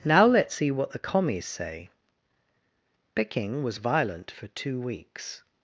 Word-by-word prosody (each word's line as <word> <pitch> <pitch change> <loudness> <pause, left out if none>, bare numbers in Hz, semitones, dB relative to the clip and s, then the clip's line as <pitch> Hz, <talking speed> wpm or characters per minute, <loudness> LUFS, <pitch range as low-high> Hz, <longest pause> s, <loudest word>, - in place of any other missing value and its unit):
Now 155 +7 +9
let's 240 0 +5
see 145 -2 +1
what 135 0 -2
the - - -8
Commies 160 - 0
say." 80 +4 -8 1.3
Peking 110 +5 -2
was 110 -4 -4
violent 120 +2 -1
for - - -14
two 130 -2 -6
weeks. 125 -4 -9
125 Hz, 140 wpm, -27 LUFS, 105-150 Hz, 1.3 s, Now